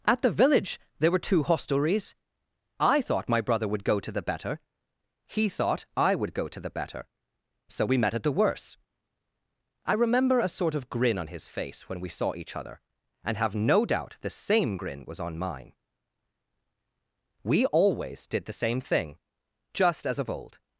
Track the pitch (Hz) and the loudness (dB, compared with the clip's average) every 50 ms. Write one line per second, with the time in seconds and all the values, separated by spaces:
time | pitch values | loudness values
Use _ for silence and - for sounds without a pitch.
0 | _ - 240 - - 233 147 135 247 294 302 190 190 - - - _ _ _ _ | _ 0 0 2 2 0 4 4 4 6 6 4 2 0 -8 -10 _ _ _ _
1 | 147 170 170 175 - - 196 165 139 - 170 151 - - 139 139 143 160 190 214 | 2 2 2 2 2 2 2 2 4 2 0 0 0 0 0 0 2 2 0 0
2 | 202 - - _ _ _ _ _ _ _ _ _ _ _ _ _ 147 175 262 302 | 0 -2 -4 _ _ _ _ _ _ _ _ _ _ _ _ _ 2 4 4 2
3 | - - 123 95 - - 120 117 104 - 117 107 110 101 107 101 - - 107 101 | 2 0 -2 0 2 2 0 2 2 2 0 2 2 0 -2 0 2 2 2 2
4 | - - 98 101 90 - 85 80 - 98 139 - _ _ _ _ _ _ _ _ | 0 -2 -4 -2 -2 -2 -4 -2 -4 -6 -6 -6 _ _ _ _ _ _ _ _
5 | _ _ _ _ _ _ - 214 220 196 - - 113 101 139 - - _ _ 123 | _ _ _ _ _ _ -2 0 0 0 0 0 0 0 0 -2 -4 _ _ 0
6 | 143 180 196 143 107 87 - - 85 76 - 92 82 85 _ 82 73 - - 67 | 2 2 2 0 -2 -4 -2 -4 -6 -4 -8 -8 -10 -8 _ -6 -8 -6 -8 -12
7 | - _ _ _ _ _ _ _ _ _ _ _ _ _ - - 110 107 135 127 | -12 _ _ _ _ _ _ _ _ _ _ _ _ _ -4 -4 0 0 2 2
8 | 113 101 101 113 - 151 135 170 214 175 - - - - - _ _ _ _ _ | 2 0 0 0 -2 -2 0 2 0 0 0 -2 -8 -8 -10 _ _ _ _ _
9 | _ _ _ _ _ _ _ _ _ _ _ _ _ _ _ _ _ - 185 214 | _ _ _ _ _ _ _ _ _ _ _ _ _ _ _ _ _ -2 0 2
10 | 233 226 226 254 262 254 254 247 175 180 - - 190 165 147 151 131 _ - 117 | 2 2 2 2 2 4 2 2 2 0 -2 0 0 0 0 -2 -6 _ 0 2
11 | 123 120 107 95 82 78 87 82 - - - - 85 69 - - - - 95 90 | 2 2 2 2 -4 -6 -6 -6 -6 -6 -4 -6 -6 -4 -6 -8 -8 -6 -6 -6
12 | 90 87 - - 120 98 - 87 85 - - 80 64 - 57 - _ _ _ _ | -4 -6 -4 -2 -2 -2 -2 -4 -10 -8 -8 -8 -8 -8 -12 -16 _ _ _ _
13 | _ _ _ _ - - 110 104 113 107 98 104 107 123 160 202 240 160 120 85 | _ _ _ _ -4 -4 -2 0 0 0 0 0 2 4 4 4 4 2 0 -2
14 | 71 - - _ - 101 - - - - 214 226 185 117 98 87 98 85 69 71 | -2 -6 -14 _ -6 -4 -4 -4 0 2 2 2 2 0 -2 -4 -4 -6 -8 -8
15 | 65 - 87 - 90 85 80 80 90 92 76 65 60 - _ _ _ _ _ _ | -10 -8 -6 -4 -4 -4 -4 -4 -4 -4 -6 -8 -12 -18 _ _ _ _ _ _
16 | _ _ _ _ _ _ _ _ _ _ _ _ _ _ _ _ _ _ _ _ | _ _ _ _ _ _ _ _ _ _ _ _ _ _ _ _ _ _ _ _
17 | _ _ _ _ _ _ _ _ _ 101 135 202 254 - - 165 190 202 143 92 | _ _ _ _ _ _ _ _ _ 0 2 2 2 2 4 4 4 4 2 0
18 | 76 65 69 - - - - 104 87 - 101 - 120 117 120 127 - - 175 131 | -4 -6 -6 -8 -6 -4 -4 -4 -4 -4 -4 -2 0 0 0 -2 -2 0 -2 -2
19 | 87 76 76 _ _ _ _ _ _ _ _ _ _ _ _ - 190 175 160 - | -2 -4 -12 _ _ _ _ _ _ _ _ _ _ _ _ 2 2 2 2 0
20 | - 135 123 143 131 113 92 71 62 - - _ _ _ _ | -4 -2 -2 -2 -2 -4 -6 -8 -8 -14 -20 _ _ _ _